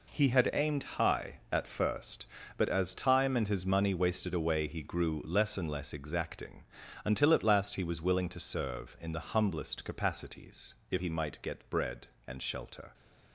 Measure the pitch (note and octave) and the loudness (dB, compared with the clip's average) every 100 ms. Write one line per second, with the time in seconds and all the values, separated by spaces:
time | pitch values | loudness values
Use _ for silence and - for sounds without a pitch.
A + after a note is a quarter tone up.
0 | - - C#3 C3 A#2 - D3+ C#3+ - - | -10 2 6 6 4 2 0 0 -4 2
1 | A2 D2+ - - - E2 - - F2 A#1 | 2 2 -2 -12 -2 -2 -2 0 0 0
2 | - - - - - - G#2+ F#2+ F2+ - | -8 -10 -12 -14 -18 -2 2 2 0 0
3 | C3 C3 C3+ B2+ G2+ G2 F#2 G2 G2+ F2+ | 2 4 4 2 2 0 2 4 4 4
4 | F2+ F2+ F2+ E2+ D#2+ D#2 D2+ D#2+ C#2+ F2 | 2 2 -2 0 2 2 0 -4 -4 0
5 | E2+ D#2 B1+ F#2+ G#2+ - D#2+ D2 D2 D2 | 2 0 0 0 2 0 -2 -2 -4 -8
6 | C#2+ E2+ E2 - - - - - - - | -4 -2 -4 -8 -12 -14 -20 -20 -18 -6
7 | G#2+ G#2+ D3 D#3+ A2 G#2 G2 - E2+ E2 | 0 4 6 6 6 4 2 -2 -2 0
8 | E2+ F#2 F2+ E2+ - E2+ C#2 B1 A#1 - | 2 2 0 -2 -2 0 -2 -6 -10 -10
9 | E2 D#2+ - A2 G#2+ D#2+ D2 - - - | -6 -6 0 2 2 0 -4 -6 -8 -2
10 | G2+ - - - - - - - _ F#2 | -2 -2 -10 -12 -14 -10 -10 -12 _ -2
11 | F2+ E2 D#2 - - D2 - E2+ C2+ A#1+ | 0 -2 -2 -4 -8 -8 -4 -2 -2 -6
12 | - _ - C2 - C2 A#1 - - - | -16 _ -12 -8 -6 -6 -10 -14 -16 -20
13 | - - - | -20 -20 -20